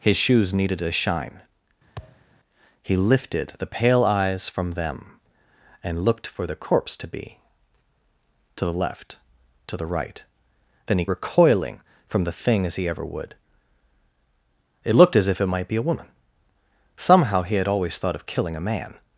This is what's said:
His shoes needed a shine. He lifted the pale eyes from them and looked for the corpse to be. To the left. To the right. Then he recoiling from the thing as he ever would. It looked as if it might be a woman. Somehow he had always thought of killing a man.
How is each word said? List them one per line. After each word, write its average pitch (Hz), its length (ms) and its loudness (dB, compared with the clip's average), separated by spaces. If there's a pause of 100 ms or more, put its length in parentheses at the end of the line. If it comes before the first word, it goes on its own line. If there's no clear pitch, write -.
His 104 160 2
shoes 110 340 2
needed 95 300 -2
a 85 100 -4
shine. - 500 -4 (1400)
He - 120 -2
lifted 95 640 0
the - 80 -6
pale 123 380 2
eyes 95 460 0
from 87 240 -6
them 80 380 -8 (720)
and 85 200 -4
looked 113 240 0
for - 200 -8
the 82 80 -8
corpse - 420 -2
to - 120 -12
be. - 300 -14 (1200)
To 95 100 -2
the 87 60 -2
left. - 440 -8 (520)
To - 100 -8
the 82 80 -6
right. 82 360 -6 (600)
Then 98 140 2
he 87 80 0
recoiling 95 760 2 (280)
from 95 160 0
the 85 80 -4
thing 101 340 0
as 85 80 -4
he 90 140 -4
ever 78 160 -6
would. 78 320 -10 (1500)
It 110 120 2
looked 175 180 8
as 98 140 4
if 95 120 -2
it 101 60 2
might 92 220 -4
be - 80 -2
a 117 120 -2
woman. - 180 -6 (920)
Somehow 107 460 4
he 90 120 -4
had 95 140 0
always 95 300 -2
thought 107 180 -2
of - 100 -14
killing 85 300 -4
a 82 100 -6
man. 104 280 -6 (240)